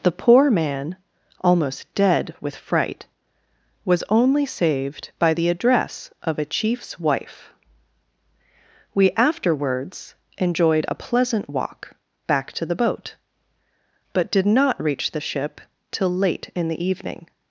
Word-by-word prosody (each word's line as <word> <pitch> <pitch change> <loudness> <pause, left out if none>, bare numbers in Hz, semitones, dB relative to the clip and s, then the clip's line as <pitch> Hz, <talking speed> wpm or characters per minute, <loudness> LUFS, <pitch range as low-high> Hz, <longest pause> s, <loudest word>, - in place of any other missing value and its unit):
The 180 - +4
poor 240 - +7
man, 155 - -1 0.5
almost 175 -7 +1
dead 200 -3 +2
with - - -5
fright, - - -2 0.8
was 180 -2 +2
only 260 +7 +4
saved 145 - -2
by 165 -1 +4
the 170 +1 0
address 240 +8 +1
of 160 -3 -2
a 150 - -1
chief's 220 +8 -3
wife. 155 -4 -3 1.4
We 195 -1 +5
afterwards 165 - -1 0.2
enjoyed 165 -3 +2
a - - -3
pleasant 245 - -1
walk 135 -3 -6 0.3
back 135 -1 0
to 165 - -3
the 175 - -2
boat, 240 - -2 1.0
but - - 0
did 195 -2 +3
not 255 +6 +3
reach 150 -3 -1
the 155 - -4
ship 145 0 -4 0.3
till 190 - 0
late 180 0 -1
in 170 -2 -1
the 165 +1 -4
evening. 185 -2 -4
175 Hz, 130 wpm, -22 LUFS, 155-215 Hz, 1.4 s, poor